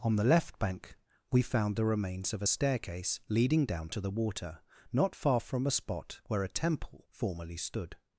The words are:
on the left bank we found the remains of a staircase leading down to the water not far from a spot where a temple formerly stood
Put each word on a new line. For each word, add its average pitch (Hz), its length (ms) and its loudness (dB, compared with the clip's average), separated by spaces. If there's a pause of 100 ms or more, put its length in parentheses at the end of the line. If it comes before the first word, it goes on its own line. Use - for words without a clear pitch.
on 113 120 4
the 104 80 4
left 156 340 2
bank - 380 -4 (360)
we 127 120 4
found 104 320 0
the 110 100 0
remains 95 480 0
of 101 80 -4
a 101 60 2
staircase 101 760 0 (100)
leading 127 380 4
down 82 220 -4
to 104 120 -4
the 95 100 -2
water 98 500 -4 (320)
not 156 220 0
far 131 240 2
from 131 280 -2
a 139 40 2
spot - 560 -2
where 104 160 -2
a 92 60 -2
temple - 600 -4
formerly 85 460 -6
stood - 400 -2 (220)